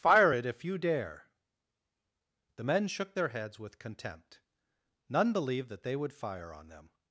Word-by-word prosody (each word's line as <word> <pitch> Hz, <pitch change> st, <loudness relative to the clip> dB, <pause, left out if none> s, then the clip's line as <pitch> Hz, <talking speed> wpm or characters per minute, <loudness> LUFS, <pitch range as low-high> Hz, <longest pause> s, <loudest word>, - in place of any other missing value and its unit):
"Fire 215 Hz, -1 st, +9 dB
it 120 Hz, 0 st, 0 dB
if 120 Hz, +2 st, -6 dB
you 190 Hz, +2 st, -3 dB
dare!" 145 Hz, -, -2 dB, 1.3 s
The 115 Hz, -, -10 dB
men 195 Hz, +9 st, +2 dB
shook 195 Hz, +1 st, -5 dB
their 175 Hz, -4 st, +1 dB
heads 110 Hz, -4 st, -8 dB
with 105 Hz, -1 st, -14 dB
contempt. 100 Hz, -7 st, -12 dB, 0.7 s
None 200 Hz, -, +4 dB
believed 130 Hz, -, -2 dB
that 100 Hz, -, -13 dB
they 130 Hz, +2 st, -2 dB
would 145 Hz, -1 st, -4 dB
fire 95 Hz, -11 st, -9 dB
on 75 Hz, +1 st, -18 dB
them. 80 Hz, 0 st, -21 dB
125 Hz, 170 wpm, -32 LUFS, 105-170 Hz, 1.3 s, Fire